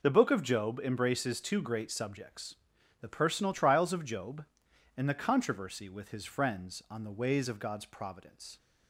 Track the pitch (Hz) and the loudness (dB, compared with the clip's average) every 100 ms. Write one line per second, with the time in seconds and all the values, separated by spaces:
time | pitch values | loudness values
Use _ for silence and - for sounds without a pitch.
0 | 143 139 240 262 123 120 107 113 131 123 | 6 6 6 4 2 2 2 -2 -2 2
1 | 123 123 127 117 - 202 131 113 110 - | 2 2 -2 -4 -2 -2 0 -4 -4 -6
2 | 107 104 - - - - _ _ _ _ | -6 -8 -16 -14 -16 -16 _ _ _ _
3 | 110 - 156 - 196 - 147 147 175 180 | -16 0 0 2 -2 4 6 6 4 -2
4 | 143 107 95 151 - _ _ _ _ - | -4 -6 -6 -12 -16 _ _ _ _ -2
5 | 139 139 - 262 240 101 92 - 98 98 | -2 0 2 2 2 -4 -6 -10 -10 -12
6 | 98 110 - - 139 98 92 - _ 110 | -10 -10 -8 0 0 0 -8 -14 _ -10
7 | 107 101 123 139 127 104 113 107 - - | -10 -4 0 0 0 -4 -6 -6 -12 -10
8 | 101 92 - _ - - _ _ | -10 -10 -18 _ -18 -18 _ _